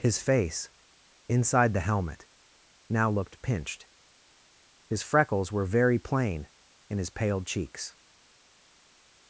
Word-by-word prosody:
His 115 -6 +3
face, 120 -12 +1 0.6
inside 120 -2 +4
the 95 -2 -1
helmet, 95 -7 -2 0.6
now 110 0 +3
looked 100 -2 -3
pinched. - - -4 1.0
His 110 -2 -2
freckles 105 -11 +3
were 100 +1 0
very 120 0 +5
plain 110 - -2 0.4
in 105 - -3
his 90 -2 -3
paled 100 -4 -1
cheeks. - - -5
105 Hz, 110 wpm, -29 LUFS, 95-120 Hz, 1.0 s, very